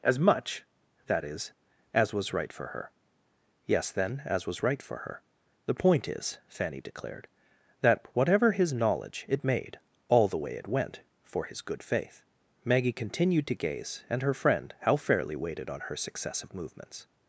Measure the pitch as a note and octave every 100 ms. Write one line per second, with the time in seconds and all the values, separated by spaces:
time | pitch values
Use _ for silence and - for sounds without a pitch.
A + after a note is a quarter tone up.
0 | - B2+ F#3 A3 - - _ _ _ _
1 | - E2+ D2 D#2 - _ _ _ _ -
2 | G#2+ G#2 G2 F2+ D2+ - C2+ B1 - _
3 | _ _ _ _ _ _ - F#2+ - -
4 | F#2+ C3+ C#3+ F#2 F2 F2+ A#2+ C#3 - -
5 | - - _ _ _ _ - B2+ F#3 D#3
6 | - - - - _ - F2 C2+ - -
7 | - - - _ _ _ _ _ B2 A2
8 | - A#2+ C#3 G#3 A#3 F3 F3 B2 A2 D#2
9 | G1+ - - C#3 C3 A#2 - - _ _
10 | _ A#2+ G2+ E2 C#2+ B1 - C3 - -
11 | _ _ _ F2 - - - D2+ - A#2
12 | - - _ _ _ _ B2 B2+ B2 -
13 | G#2+ - F3 E3+ D3 B2+ D#2+ C2+ - -
14 | - B2+ C3+ C3 D3+ F2+ C2 - G#2+ C#3+
15 | - G#2 C#2+ D2 E2 D2 C2 C#2 - D2+
16 | - - - - - F#2 E2 - - -
17 | - _